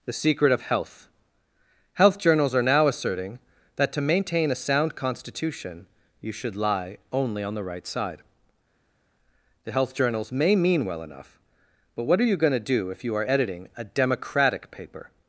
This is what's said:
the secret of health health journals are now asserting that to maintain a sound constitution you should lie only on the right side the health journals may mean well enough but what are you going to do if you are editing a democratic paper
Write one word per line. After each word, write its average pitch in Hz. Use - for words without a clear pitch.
the 117
secret 147
of 123
health -
health 196
journals 151
are 123
now 143
asserting 101
that 143
to 147
maintain 165
a 131
sound 147
constitution 127
you 110
should 104
lie 98
only 120
on 101
the 107
right 90
side 98
the 113
health 131
journals 117
may 147
mean 175
well 85
enough 71
but 120
what 170
are 247
you 214
going 151
to 123
do 107
if 92
you 113
are 107
editing 107
a 117
democratic 127
paper -